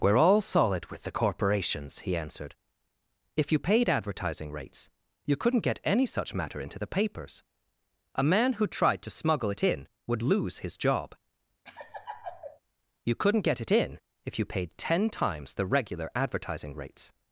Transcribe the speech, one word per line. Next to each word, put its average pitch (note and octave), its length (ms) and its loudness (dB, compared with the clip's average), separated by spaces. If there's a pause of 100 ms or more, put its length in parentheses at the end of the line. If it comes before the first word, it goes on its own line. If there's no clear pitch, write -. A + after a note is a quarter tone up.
"We're G2+ 160 6
all F#3 240 6
solid G#2+ 460 2
with - 160 -12
the F#2 80 -4
corporations," G2 880 0
he F2+ 180 -2
answered. D2+ 380 -6 (840)
"If D3 140 0
you - 80 4
paid A3+ 280 2
advertising F#2+ 640 -2
rates, - 380 -8 (360)
you C#3+ 100 2
couldn't A#3 320 2
get A#2 160 0
any A3+ 240 2
such - 260 -4
matter D#2+ 260 -4
into C#2 200 -8
the - 160 -4
papers. F3+ 480 -4 (720)
A C3+ 80 2
man G#3+ 300 4
who G#3 120 2
tried C3 380 0
to - 140 -4
smuggle C3+ 340 0
it - 120 -2
in F2+ 240 0 (200)
would A#2 160 0
lose C3+ 420 0
his F2 140 -4
job. A#2+ 360 -2 (1900)
You A#2 100 2
couldn't G3+ 320 2
get C3 140 0
it A2+ 100 0
in C#3+ 280 2 (260)
if - 120 -6
you A2 60 0
paid F2+ 320 -4
ten F#3+ 320 0
times D#2+ 460 -2
the G2 120 0
regular F#2+ 480 -2
advertising E2 640 -4
rates." - 380 -10 (180)